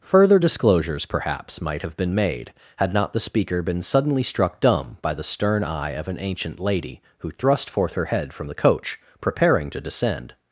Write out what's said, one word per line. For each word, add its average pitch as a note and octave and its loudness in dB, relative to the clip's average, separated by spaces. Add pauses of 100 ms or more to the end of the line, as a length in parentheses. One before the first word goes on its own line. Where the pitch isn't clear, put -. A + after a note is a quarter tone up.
Further F#3+ 6
disclosures, F2 2
perhaps, - -6
might D2+ -4
have E2 -8
been F2+ -2
made D2+ -2 (240)
had F#2 0
not G2+ 0
the A2+ -2
speaker F#2 -2
been F2 -2
suddenly C#3 2
struck - 0
dumb F2 2
by D#2 -2
the D2+ -6
stern G#2 0
eye D2+ -4
of D2 -6
an F2 -6
ancient E2+ -6
lady F2 -2 (180)
who E2 -6
thrust C#3 0
forth F#2 0
her E2+ -2
head D#2 -4
from - -10
the D2 -10
coach, - 0 (200)
preparing G#2+ 2
to - -8
descend. D#2 -4 (180)